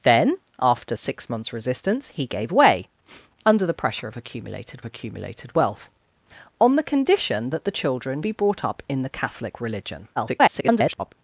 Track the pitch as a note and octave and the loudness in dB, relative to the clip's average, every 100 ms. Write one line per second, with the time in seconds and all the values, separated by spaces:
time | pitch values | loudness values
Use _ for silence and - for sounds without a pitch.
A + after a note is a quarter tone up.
0 | C3 A#2 G3+ F#4+ _ - B2+ A#2+ - A2+ | 6 6 4 0 _ 0 2 2 -2 -6
1 | - - - A#2 A2+ A#2 A2+ B2+ F#3 B3 | -4 -6 -6 -6 -6 -4 -4 -2 -2 -2
2 | - - B2+ F#2+ - G3+ B3 F#2+ - _ | -4 -8 -6 -4 0 4 6 4 -4 _
3 | _ - _ _ A3 G#3+ F3+ D#3+ B2+ - | _ -20 _ _ 2 4 2 0 -4 -4
4 | A2 A#2 - A#2 G#2+ G2 G2+ - A#2 - | -10 -10 -10 -10 -10 -12 -12 -12 -14 -10
5 | A2 G#2 F#2+ G2+ B2 E3 A#2 - - _ | -10 -8 -10 -12 -2 2 2 -2 -18 _
6 | _ _ _ - - _ A#3+ C#4 D4+ C#4 | _ _ _ -20 -20 _ 4 4 2 0
7 | C#4 G4+ - G#2+ A#2 D3+ - - D3 B2+ | 4 2 2 -2 -2 -2 -4 -2 -2 -2
8 | C3+ C3+ G#3 G#3+ G3+ G3+ B2 - - C3+ | -4 -4 -4 0 0 2 -4 -4 -4 -4
9 | C3 - A2+ - G#2+ - A#2 G#2 - D#2 | -4 -4 -6 -4 -10 -6 -6 -6 -8 -12
10 | G2+ - F3+ C3 C#4 - - A3+ - - | -6 -4 -2 2 0 2 0 2 0 0
11 | - _ | -12 _